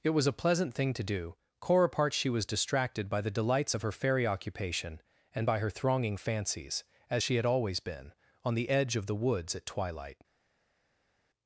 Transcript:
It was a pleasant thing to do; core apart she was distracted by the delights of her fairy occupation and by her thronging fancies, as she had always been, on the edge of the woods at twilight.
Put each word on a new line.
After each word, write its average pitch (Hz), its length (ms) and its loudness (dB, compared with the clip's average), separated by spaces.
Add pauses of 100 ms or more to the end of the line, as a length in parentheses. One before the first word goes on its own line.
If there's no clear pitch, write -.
It 156 80 2
was 151 140 4
a 139 80 4
pleasant 170 400 0
thing 135 200 0
to - 100 -2
do; 92 320 -2 (240)
core 180 240 4
apart 151 300 2
she - 160 0
was 117 160 2
distracted 113 600 0
by 104 140 0
the 104 100 -2
delights 120 440 2
of 107 80 -2
her 110 100 0
fairy 131 340 2
occupation 90 760 -4 (320)
and 117 120 0
by 113 140 2
her 107 120 0
thronging 127 480 0
fancies, 101 680 -4 (260)
as 123 140 0
she 127 140 0
had 113 100 2
always 120 340 0
been, 73 340 -10 (300)
on 120 100 0
the 120 160 0
edge 135 260 2
of 101 100 -2
the 107 100 -2
woods 104 400 -2
at - 100 -10
twilight. 78 520 -6 (1300)